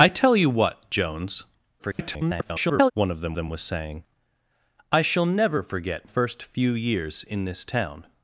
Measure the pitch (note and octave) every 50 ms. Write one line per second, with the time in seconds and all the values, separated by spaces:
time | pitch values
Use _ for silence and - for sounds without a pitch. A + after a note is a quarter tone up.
0 | D3 F#3 F3+ - - C4 A#3+ G#3 F3 C#3 B2 A2+ G#2 E2+ - _ _ _ - G2+
1 | F2+ E2 D#2 D#2+ F2 G2 - - - _ _ _ _ _ _ _ - G2+ - -
2 | - - - - D#3+ E3 E3+ E2+ - - E2+ E2 - E3+ D3 - C#4 C4 _ G#2+
3 | G2+ F#2 E2+ D#2+ E2+ E2 D#2+ E2+ E2 D#2+ D#2+ D#2 - - F#2 E2 D#2 D#2 D2+ D#2
4 | - _ _ _ _ _ _ _ _ _ _ _ _ _ _ _ _ _ - D#3+
5 | D#3 - - F3+ E3+ E3+ F3+ G3+ A3 G3+ D3+ B2+ F#2 - - F#2 E2+ F2+ E2 D#2+
6 | _ - - B2+ D#2+ - - - - _ - B2 B2+ B2 A#2+ A#2 A2+ A#2+ A2+ F#2
7 | D#2+ D#2 - - - - G#2+ G2+ F#2+ F#2 F2+ - - - - A#2+ G2+ D2+ C#2+ E2
8 | - _ _ _